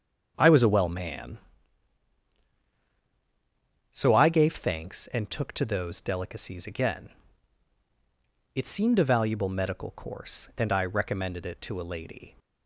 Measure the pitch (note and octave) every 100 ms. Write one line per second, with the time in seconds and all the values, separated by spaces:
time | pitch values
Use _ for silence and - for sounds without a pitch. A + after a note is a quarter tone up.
0 | _ _ _ - D3+ D3 A#2 G2+ F2 F2
1 | E2+ C2 A#1+ A2+ - _ _ _ _ _
2 | _ _ _ _ _ _ _ _ _ _
3 | _ _ _ _ _ _ _ _ _ -
4 | C3 A2 D3+ E3 D#3 - - D#2+ D#2+ -
5 | - A#2+ G#2+ - - - A#2+ G2 F2 E2+
6 | - F#2 F#2 G#2+ - F#2 - - B2 -
7 | - - _ _ _ _ _ _ _ _
8 | _ _ _ _ _ C#3 - - A3+ A3+
9 | C3+ A#2+ A2 G#2+ G2 F#2+ F#2+ - - -
10 | - - - G2+ - - A2 G2 F#2 G#2
11 | - G2 F#2 F2+ F2+ F2 - F#2+ E2+ F2
12 | E2 - - - _ _